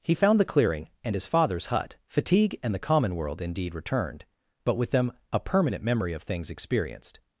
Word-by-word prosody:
He 165 Hz, -, +2 dB
found 205 Hz, +5 st, +6 dB
the 200 Hz, -, +5 dB
clearing 80 Hz, -, +1 dB
and 110 Hz, -4 st, -2 dB
his 95 Hz, -1 st, -1 dB
father's 160 Hz, -, +2 dB
hut; -, -, -2 dB
fatigue 205 Hz, +3 st, +3 dB
and 115 Hz, -5 st, -2 dB
the -, -, -4 dB
common 140 Hz, -, +2 dB
world 80 Hz, 0 st, -5 dB
indeed 85 Hz, 0 st, -5 dB
returned, 80 Hz, -2 st, -4 dB, 0.4 s
but -, -, +2 dB
with 125 Hz, 0 st, -2 dB
them 125 Hz, -2 st, +2 dB, 0.2 s
a -, -, +1 dB
permanent 190 Hz, -, +1 dB
memory 115 Hz, -6 st, 0 dB
of 80 Hz, -, -9 dB
things 85 Hz, -6 st, -4 dB
experienced. -, -, -3 dB
115 Hz, 195 wpm, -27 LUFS, -, 0.4 s, found